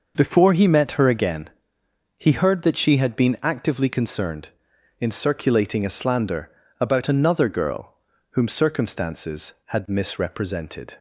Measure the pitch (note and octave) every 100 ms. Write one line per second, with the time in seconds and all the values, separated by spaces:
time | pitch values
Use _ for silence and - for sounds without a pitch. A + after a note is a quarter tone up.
0 | _ - C#3 F3 F#3+ F3 G3 D3+ C#3+ -
1 | C3 A2+ F#2+ D#2+ D2 _ _ _ _ _
2 | _ _ D#3+ C#3 F#3+ F#3+ E3 - - C#3
3 | C3 A2 B2+ A#2+ D3 C3+ - B2+ C3+ -
4 | A#2 - F2+ D#2 - _ _ _ _ _
5 | A#2 - D3 C#3+ - A#2 G#2 A2 G2 -
6 | C3 B2 G#2 E2 - _ _ _ A#2 C3
7 | - C#3 D#3 E3 B2 F2+ D2+ B1 - _
8 | _ _ _ - A#2 - D#3 D3+ A2+ -
9 | E2 D#2+ D#2+ D#2 - _ _ A2 G2 G2
10 | F#2+ - F2 - F#2+ F2+ D#2 - A#1+ -